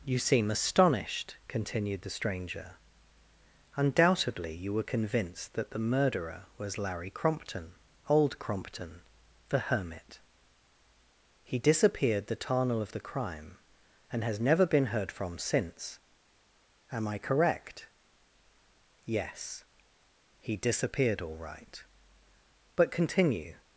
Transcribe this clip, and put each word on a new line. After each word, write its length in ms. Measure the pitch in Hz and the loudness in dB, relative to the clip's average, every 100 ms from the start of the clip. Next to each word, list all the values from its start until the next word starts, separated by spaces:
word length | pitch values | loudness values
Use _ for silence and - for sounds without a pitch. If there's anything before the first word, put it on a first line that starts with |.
"You 140 | 139 127 | 0 0
seem 320 | - 127 104 | 4 4 4
astonished," 880 | 107 - - 185 110 82 - - - - | 0 2 6 6 6 -2 -6 -8 -14 -6
continued 540 | 113 107 110 104 95 | -4 -2 -2 -2 -4
the 80 | 98 | -6
stranger. 680 | - 107 92 90 90 90 - - _ _ _ - _ - _ _ | -4 -2 -2 -6 -8 -12 -18 -20 _ _ _ -20 _ -20 _ _
"Undoubtedly 800 | - 139 147 175 185 - 101 82 | 0 2 6 6 4 0 -4 -6
you 200 | 82 95 | -6 -2
were 200 | 107 104 | -2 0
convinced 640 | 117 107 120 87 87 - | -2 0 0 -2 -8 -8
that 160 | - 107 | -6 -6
the 80 | 113 | -4
murderer 680 | 113 131 139 98 82 82 - - | 0 2 2 0 -6 -10 -16 -10
was 200 | 101 95 | -6 -4
Larry 340 | 98 87 92 | -4 -4 -8
Crompton 640 | - 160 156 - 92 82 - _ _ - | -2 -2 -2 -8 -10 -10 -20 _ _ 2
Old 320 | 151 147 - | 4 4 0
Crompton, 640 | - 98 - - 85 85 - - _ _ _ | -4 -4 -6 -10 -12 -12 -20 -20 _ _ _
the 100 | 135 | -2
hermit. 640 | - 117 87 82 - - _ _ _ _ _ _ _ _ _ _ _ _ | 0 -2 -2 -12 -16 -20 _ _ _ _ _ _ _ _ _ _ _ _
He 160 | - 127 | -6 2
disappeared 680 | 147 160 208 - 131 104 | 4 6 4 4 2 2
the 120 | 101 113 | -2 -6
tarnal 440 | - 127 127 113 | 0 2 2 0
of 120 | 104 | -2
the 80 | 107 | -6
crime 580 | - 139 104 78 78 92 _ _ _ _ _ | -6 -4 -4 -6 -12 -20 _ _ _ _ _
and 120 | 117 | -4
has 160 | 113 104 | -2 0
never 260 | 120 165 | 2 4
been 220 | 180 147 131 | 4 4 2
heard 240 | 110 98 | -2 -4
from 260 | - 92 85 | -6 -6 -6
since. 600 | - 139 85 - - - _ _ _ _ _ _ _ _ _ | 0 0 0 -10 -16 -16 _ _ _ _ _ _ _ _ _
Am 160 | 120 107 | -4 -2
I 120 | 107 | -4
correct?" 680 | - 135 170 101 - - - _ _ _ _ _ _ _ _ _ _ _ | 0 2 4 2 -8 -18 -20 _ _ _ _ _ _ _ _ _ _ _
"Yes. 600 | - 110 85 - - - - _ _ _ _ _ _ _ | -4 -4 -4 -12 -14 -14 -18 _ _ _ _ _ _ _
He 160 | - 104 | -6 -2
disappeared 680 | 123 - 123 - 127 101 | 0 0 -2 0 0 0
all 160 | 85 80 | -6 -10
right. 460 | 80 - - - - _ _ - _ _ _ _ _ - | -12 -14 -16 -20 -20 _ _ -20 _ _ _ _ _ 2
But 160 | 165 | 2
continue." 680 | - 165 - 170 98 76 - _ | 4 2 4 2 2 -6 -16 _